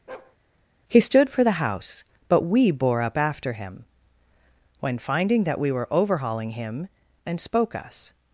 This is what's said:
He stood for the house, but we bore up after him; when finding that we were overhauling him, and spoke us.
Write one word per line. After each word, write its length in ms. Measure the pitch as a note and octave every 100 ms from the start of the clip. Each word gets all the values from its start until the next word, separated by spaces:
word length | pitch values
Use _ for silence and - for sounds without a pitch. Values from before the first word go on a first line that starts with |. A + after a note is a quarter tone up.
| - C5 _ _ _ _ _ _ _
He 120 | A#3+
stood 280 | - C4 C#4
for 140 | -
the 160 | A#3+ E3+
house, 460 | C3 F#2+ - - - _ _
but 140 | F3
we 280 | E3+ A3+ A#3+
bore 300 | C3+ C3 A#2+
up 140 | A#2 D3+
after 340 | D3+ C#3+ C3+
him; 360 | A2 G2 G2 - _ _ _ _ _ _ _ _ _
when 200 | C#3 B2
finding 440 | - C#3+ G3 A#3
that 160 | E3 C3
we 100 | C#3+
were 240 | B2+ A#2+
overhauling 580 | D#3 G3+ E3+ B2+ A2+ A2
him, 360 | A2+ A2 A#2+ F3+ _ _ _
and 140 | - E3+
spoke 380 | - A3+ A#3 F#2+
us. 360 | - - - _ _